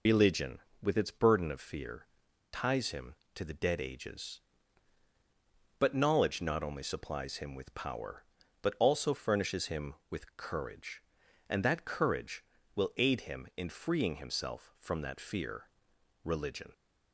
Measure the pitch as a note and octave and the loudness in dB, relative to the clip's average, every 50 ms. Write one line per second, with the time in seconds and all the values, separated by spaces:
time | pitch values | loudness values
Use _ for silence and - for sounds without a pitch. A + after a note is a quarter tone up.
0 | _ A2 A2+ G#2+ G#2+ G2 E2+ - C#2+ B1+ B1+ - - _ - - - G2+ F2+ A2 | _ 6 8 8 8 8 6 2 -4 -6 -8 -12 -16 _ -20 -2 -2 0 2 2
1 | G2 - - _ A2+ A2+ A2 F#2+ F2 D#2 C#2+ C2+ - - - D2+ C2 A#1 A#1 - | 0 0 0 _ 8 8 8 8 4 -2 -4 -6 -10 -10 -8 -8 -8 -8 -10 -12
2 | - _ _ _ _ _ _ _ _ _ - - - B2 C3+ C3+ A#2 - - C#2 | -16 _ _ _ _ _ _ _ _ _ -8 -2 0 0 0 0 0 -2 -6 -6
3 | B1+ B1+ - _ _ _ _ - F2+ D2+ C#2+ - - F2 F2 C#2+ C2+ C2 C2 B1+ | -10 -12 -16 _ _ _ _ -10 -8 -8 -4 0 2 2 2 2 -2 -6 -8 -10
4 | - - - - - - - - _ _ _ _ _ _ _ _ _ _ _ _ | -12 -12 -10 -10 -12 -12 -12 -16 _ _ _ _ _ _ _ _ _ _ _ _
5 | _ _ _ _ _ _ _ _ _ _ _ _ _ _ _ _ C#3 C3+ - C3 | _ _ _ _ _ _ _ _ _ _ _ _ _ _ _ _ 0 2 4 2
6 | C#3+ D3+ D#3 D3+ G2+ D#2 - - F2+ D#2+ D2+ D#2 D2+ D2+ D2 C#2 C2+ - - D2 | 2 4 6 4 4 2 2 -2 -2 -2 -2 -2 -2 -4 -6 -8 -6 -6 -6 -8
7 | - - D2+ C#2+ C2+ C#2 - - - C#2+ C2+ C2 C#2 - _ - - D2 B1 A1+ | -6 -6 -6 -6 -6 -8 -8 -8 -8 -8 -8 -10 -12 -12 _ -8 -6 -6 -6 -6
8 | A1+ G1+ G1+ - _ _ _ _ _ _ _ _ - G2+ - - A2+ C3 D3+ - | -8 -10 -10 -14 _ _ _ _ _ _ _ _ -2 -2 4 6 6 6 6 4
9 | - D3+ C#3 - - - G#2 G2+ F#2+ - - F#2 - - E2 D2+ D2 C#2+ C#2+ _ | 0 -2 -2 0 2 2 4 4 4 0 -2 -4 -4 -4 -4 -4 -4 -6 -10 _
10 | _ _ D#2+ D2+ - - _ - - - F2+ D#2 C2+ A1+ G1+ - - - - - | _ _ -8 -8 -8 -12 _ -14 -10 -6 -4 -4 -4 -6 -10 -12 -14 -14 -14 -14
11 | _ _ _ _ _ _ _ _ _ _ - G2+ F#2+ B2 D#3+ E3+ - - - - | _ _ _ _ _ _ _ _ _ _ 0 2 2 2 0 0 -4 -10 -2 0
12 | D#3+ B2+ E2+ B1+ A#1+ - - - _ _ _ _ _ _ _ G2+ F#2+ - - - | 2 2 2 0 -2 -8 -12 -12 _ _ _ _ _ _ _ 0 0 0 2 2
13 | A#2+ C3+ C3 A2 - - C#2+ C2 C2 - _ - F2+ E2 - - - D#3+ E3+ E3 | 2 2 2 0 -2 -8 -10 -10 -10 -12 _ -8 -8 -8 -8 -6 -4 -2 0 2
14 | A#2+ F2 D#2 - C2 B1 - - - B1+ A#1+ - - - _ _ - - F2+ D#2+ | 2 0 -2 -4 -6 -6 -6 -4 -4 -6 -8 -8 -12 -20 _ _ -4 -4 -2 -2
15 | C#2+ C2+ C#2 - - - - G2 D2+ A1+ G#1+ A1+ - _ _ _ _ _ _ _ | -2 -6 -8 -10 -8 -6 -4 -4 -4 -4 -8 -10 -14 _ _ _ _ _ _ _
16 | _ _ _ _ _ E2 E2 D#2 D2 C#2+ - - - - - _ _ _ _ _ | _ _ _ _ _ -2 -2 -2 -2 -6 -6 -8 -14 -14 -18 _ _ _ _ _
17 | _ _ | _ _